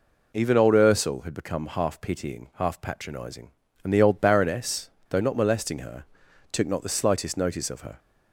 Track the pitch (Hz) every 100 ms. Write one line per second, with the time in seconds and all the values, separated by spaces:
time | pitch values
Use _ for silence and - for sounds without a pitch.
0 | _ _ _ 107 117 120 113 107 107 104
1 | - 67 85 73 - 78 78 95 82 -
2 | - 85 76 58 60 - 90 - - -
3 | - 69 60 62 58 _ _ _ 95 101
4 | 104 95 101 104 87 104 - - - _
5 | _ 92 123 120 104 113 - 71 62 62
6 | - _ _ _ _ - 90 92 82 -
7 | 107 95 87 - 90 85 71 64 - 55
8 | _ _ _